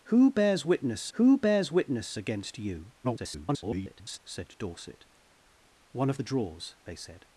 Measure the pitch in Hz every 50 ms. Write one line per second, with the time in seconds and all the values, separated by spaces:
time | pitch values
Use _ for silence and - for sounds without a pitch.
0 | _ - 220 240 262 269 269 214 208 208 196 165 139 160 180 - - 123 110 -
1 | - - - - 233 254 269 269 - 208 208 202 185 143 160 180 - - 135 117
2 | 101 - - 113 98 - 110 104 98 - - - 104 101 90 78 85 110 _ _
3 | - 127 117 - 95 - - 71 76 - 143 - - 101 - 95 95 - - -
4 | 95 - - - _ - - - 90 - - _ 110 90 82 - - - - _
5 | - _ _ _ _ _ _ _ _ _ _ _ _ _ _ _ _ _ - 123
6 | 135 135 135 - 120 - 131 131 110 87 78 85 - - - _ _ - 85 -
7 | - - 82 - - _ _